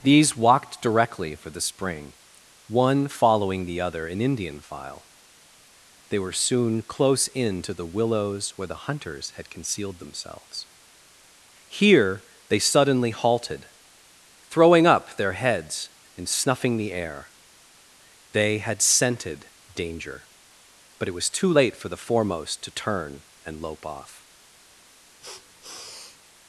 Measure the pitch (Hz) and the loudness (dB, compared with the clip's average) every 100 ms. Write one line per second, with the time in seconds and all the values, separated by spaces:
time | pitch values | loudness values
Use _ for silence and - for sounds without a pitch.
0 | 135 147 151 117 117 - - - 120 110 | 8 6 6 4 4 4 2 -4 2 4
1 | 117 - 82 76 80 87 - - 95 78 | 2 0 -8 -8 -12 -6 -8 -4 -6 -6
2 | 71 - _ - _ _ - 110 131 139 | -12 -20 _ -20 _ _ -2 2 4 2
3 | 139 - 117 110 98 95 87 87 87 82 | -2 2 4 4 2 -2 -4 -4 -4 -4
4 | 80 92 127 127 85 73 - 71 67 71 | -8 -2 -2 -2 -6 -10 -14 -14 -14 -16
5 | - _ _ _ _ _ _ _ _ _ | -20 _ _ _ _ _ _ _ _ _
6 | _ 104 92 - - 123 117 113 - - | _ -4 -4 -4 0 2 2 -2 -6 0
7 | 135 135 - 135 117 92 85 90 85 98 | 2 4 0 -2 -2 -4 -8 -10 -8 -4
8 | 113 110 101 101 98 - 92 80 - 143 | 0 0 -2 -4 -8 -8 -10 -8 -8 -8
9 | 90 69 - - - - 80 - 98 87 | -8 -12 -12 -14 -16 -14 -10 -8 -8 -10
10 | 73 - - - - - - _ _ _ | -14 -14 -16 -18 -16 -16 -16 _ _ _
11 | _ _ _ _ _ _ _ - 208 170 | _ _ _ _ _ _ _ 2 6 6
12 | 98 98 - _ _ - - 147 139 131 | 6 -2 -12 _ _ 0 4 4 4 2
13 | 120 110 120 120 - 69 - _ _ _ | 0 0 0 0 -2 -12 -12 _ _ _
14 | _ _ _ _ _ 160 165 170 170 120 | _ _ _ _ _ 6 8 8 8 4
15 | - - 98 92 127 101 78 - - _ | 2 -4 -2 0 0 0 -4 -12 -12 _
16 | - - 90 - 143 127 127 113 104 90 | -20 -12 -6 -2 -2 0 -2 -2 -4 -6
17 | 82 71 - _ _ _ _ _ _ _ | -8 -10 -18 _ _ _ _ _ _ _
18 | - _ _ 107 107 107 113 104 - - | -20 _ _ 0 0 0 -4 0 2 4
19 | 127 120 90 71 - _ - - 85 82 | 2 0 -8 -12 -14 _ -14 -8 -8 -8
20 | 76 65 - _ _ _ _ _ _ _ | -12 -16 -20 _ _ _ _ _ _ _
21 | 104 90 - - 190 151 123 - 98 87 | -8 -6 -6 -2 2 4 2 0 -12 -12
22 | - 117 104 82 73 - - - - 98 | -2 0 0 -2 -6 -10 -10 -8 -4 -4
23 | 76 69 - _ 85 78 80 78 78 71 | -6 -14 -20 _ -14 -10 -10 -10 -12 -14
24 | 67 - - _ _ _ _ _ _ _ | -18 -20 -20 _ _ _ _ _ _ _
25 | _ _ - - _ _ - - - - | _ _ -20 -20 _ _ -20 -18 -16 -18
26 | - - _ _ | -20 -20 _ _